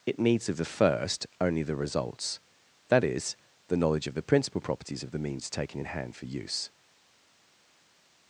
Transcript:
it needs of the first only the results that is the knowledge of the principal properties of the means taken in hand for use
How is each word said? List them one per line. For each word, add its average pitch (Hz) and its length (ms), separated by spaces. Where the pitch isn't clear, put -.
it - 140
needs 117 300
of 80 80
the 82 80
first 73 600
only 85 220
the 76 140
results 71 640
that 123 140
is 69 320
the 90 100
knowledge 78 300
of 69 80
the 80 80
principal 139 360
properties 69 440
of 65 80
the 78 80
means 71 280
taken 71 320
in 69 80
hand 64 300
for - 100
use 64 440